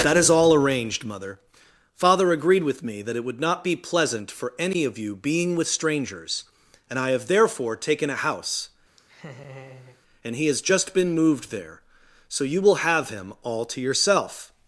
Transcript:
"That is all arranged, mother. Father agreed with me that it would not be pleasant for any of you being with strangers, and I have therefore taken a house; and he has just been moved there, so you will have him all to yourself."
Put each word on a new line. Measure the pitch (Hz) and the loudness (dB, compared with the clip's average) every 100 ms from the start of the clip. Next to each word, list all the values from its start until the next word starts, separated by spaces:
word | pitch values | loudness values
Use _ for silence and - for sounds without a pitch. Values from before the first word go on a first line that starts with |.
"That | 151 170 | 4 4
is | 165 | 6
all | 165 165 | 6 6
arranged, | 156 139 131 113 - | 6 4 0 -4 -6
mother. | 110 101 98 98 _ _ _ _ _ | -8 -10 -12 -14 _ _ _ _ _
Father | _ 180 185 180 | _ 4 4 4
agreed | 160 156 190 | 2 4 2
with | 151 127 | 2 -4
me | 117 104 | -8 -8
that | 104 | -6
it | 117 | -6
would | 123 120 | -6 -4
not | 160 175 | -2 -2
be | 185 | -4
pleasant | 165 - 175 147 110 101 | -4 -2 0 0 -2 -8
for | - 123 - | -10 -10 -4
any | 175 185 | -4 0
of | 139 107 | -2 -4
you | 107 | -8
being | 98 143 165 175 | -6 -2 -2 0
with | 170 160 | -2 -2
strangers, | - 160 151 123 90 80 - - _ _ _ _ | -2 -2 -2 -4 -10 -10 -10 -10 _ _ _ _
and | 127 | -4
I | 131 | -2
have | 127 113 | -2 2
therefore | 190 220 - 117 | 4 4 2 -6
taken | 110 - 151 147 | -4 -2 -2 -2
a | |
house; | 127 156 98 - - - _ _ _ _ - 160 127 139 135 135 131 127 _ _ _ | -2 -4 -4 -6 -8 -10 _ _ _ _ -20 -20 -18 -18 -18 -20 -20 -20 _ _ _
and | 120 117 | -10 -2
he | 156 | 0
has | 131 | 0
just | - 190 - | 2 2 2
been | 185 180 165 | 0 2 4
moved | 160 135 - | 2 2 -4
there, | 107 80 80 _ _ _ _ _ | -12 -12 -20 _ _ _ _ _
so | - | -6
you | 135 170 | -2 4
will | 202 175 160 | 4 4 2
have | 165 127 | 0 -2
him | 107 95 - | -10 -14 -10
all | 120 113 | -6 -4
to | 120 - | -6 -4
yourself." | 127 - 202 190 95 - - _ | -2 0 2 2 0 -12 -20 _